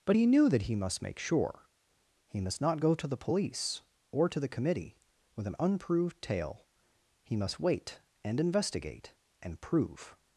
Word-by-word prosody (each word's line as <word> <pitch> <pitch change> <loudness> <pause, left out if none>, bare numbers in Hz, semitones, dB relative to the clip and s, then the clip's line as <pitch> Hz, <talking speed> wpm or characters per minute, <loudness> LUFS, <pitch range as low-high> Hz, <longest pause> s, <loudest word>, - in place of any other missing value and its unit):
But 195 - +5
he 225 +2 +6
knew 285 +3 +8
that 115 - +3
he 115 - -2
must 95 -4 -2
make - - -8
sure. - - 0 0.6
He 105 - -6
must 95 +5 -3
not 160 0 +2
go 160 +1 +5
to 160 -1 -4
the 130 -3 -3
police, - - -1 0.3
or 165 +6 +4
to 155 - -4
the 140 - -2
committee, 160 +11 -2 0.4
with 105 -2 -5
an 95 - -6
unproved 175 -1 +1
tale. - - -5 0.6
He 115 - -4
must 100 -2 -2
wait - - -1 0.2
and 110 +7 -2
investigate 175 - -1 0.3
and 85 -3 -11
prove. - - -2
155 Hz, 175 wpm, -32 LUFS, 105-175 Hz, 0.6 s, knew